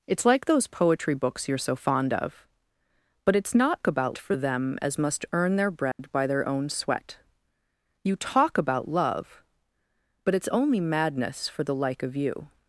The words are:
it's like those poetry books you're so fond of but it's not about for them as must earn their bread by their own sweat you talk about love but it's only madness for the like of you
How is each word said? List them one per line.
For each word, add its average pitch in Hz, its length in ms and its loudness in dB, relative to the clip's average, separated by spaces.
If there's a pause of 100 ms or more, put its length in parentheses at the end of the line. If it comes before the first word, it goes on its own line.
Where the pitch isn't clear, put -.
it's - 180 -2
like 254 200 6
those 302 220 4
poetry 165 480 2
books - 320 -4
you're 135 100 0
so 131 180 -2
fond 135 380 0
of - 340 -6 (760)
but 196 120 4
it's 202 200 0
not 262 320 4
about 131 320 0
for - 180 -4
them 131 460 -2
as 143 180 -2
must 147 320 -2
earn 180 240 0
their 196 160 0
bread 135 400 -6
by 135 160 0
their 139 200 0
own 139 220 -2
sweat - 500 -6 (840)
you 196 120 0
talk - 420 2
about 131 320 -2
love 147 540 -4 (840)
but 190 100 2
it's 185 140 -2
only 254 300 2
madness 156 680 -2
for - 160 -6
the 143 120 -2
like 135 280 -2
of 131 120 -6
you 143 340 -4 (200)